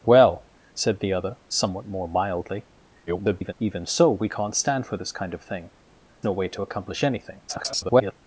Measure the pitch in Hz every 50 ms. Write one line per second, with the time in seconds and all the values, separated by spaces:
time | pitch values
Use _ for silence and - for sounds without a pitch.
0 | - 113 120 131 127 - 87 - - - _ _ _ - _ - - 120 104 98
1 | - 98 95 90 87 92 - - _ _ - - - 101 90 98 120 110 98 95
2 | 90 82 87 90 95 101 90 87 87 - 95 104 - _ _ _ _ _ _ -
3 | _ - 87 90 98 107 98 - 95 - 95 _ 113 104 - 87 87 - - -
4 | 170 156 110 92 107 101 - - 104 104 - - - - 139 131 127 - 110 92
5 | 92 - - - 98 90 87 85 - - 104 90 82 78 _ _ _ _ - _
6 | _ _ - _ - 107 92 98 92 90 - - 98 - - 104 98 - 92 -
7 | - 139 123 104 - - - - _ - - - - - - - - - 120 127
8 | - 98 - _ _